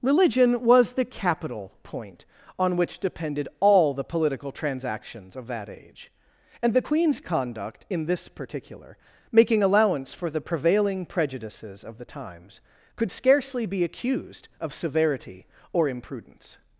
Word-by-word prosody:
Religion 255 -4 +4
was 245 0 +6
the 255 0 0
capital 160 - -4
point - - -12 0.3
on 185 -1 +1
which 175 -1 -2
depended 155 -7 -4
all 190 -7 +6
the 135 0 -5
political 145 -4 -2
transactions 125 - -6
of 125 -2 -11
that 115 -5 -6
age; - - -16 0.5
and 235 -1 +3
the 255 - +2
queen's 305 -1 +2
conduct 120 -8 -5
in 170 -5 -3
this 180 +2 -3
particular, - - -12 0.4
making 225 -2 +6
allowance 195 -9 +3
for 170 - -5
the 155 0 -3
prevailing 180 +4 0
prejudices 110 - -5
of 115 - -13
the 120 - -13
times, 95 - -14 0.3
could 230 - -2
scarcely 265 -3 +2
be 185 -2 -1
accused 255 +9 -5
of - - -6
severity 150 - -2 0.3
or 165 -4 +2
imprudence. 125 -3 -10
165 Hz, 140 wpm, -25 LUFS, 130-220 Hz, 0.5 s, was